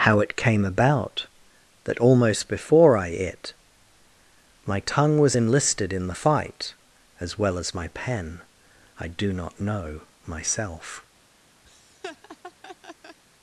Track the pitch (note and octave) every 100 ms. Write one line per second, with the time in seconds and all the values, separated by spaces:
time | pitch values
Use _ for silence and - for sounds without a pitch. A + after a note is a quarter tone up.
0 | - G#2 G#2 - B2 G#2+ G2 F#2+ B2+ C#3+
1 | F#2+ - - _ _ _ _ _ - -
2 | A#2+ B2+ A2+ G2+ - G2+ - D#3 E3 A2
3 | F2 F2 F2+ - - - _ _ _ _
4 | _ _ _ _ _ _ - G2 - -
5 | D3+ D3+ D3 B2 A2+ C#3 - - F#2+ F#2
6 | F#2 F#2 D3+ C#3+ - - - - _ _
7 | _ _ F2 - G2+ F2+ E2 F#2 E2 -
8 | - A#2 D#2+ F2 - _ _ _ _ -
9 | E2+ F2 G2+ F#2 E2 - G2+ G#2 D#2 D#2
10 | - _ - D#2+ - - G#2 E2 - -
11 | _ _ _ _ _ _ _ _ _ _
12 | F4+ D#4 - - F4+ _ - F4+ - D#4+
13 | D#4+ - _ _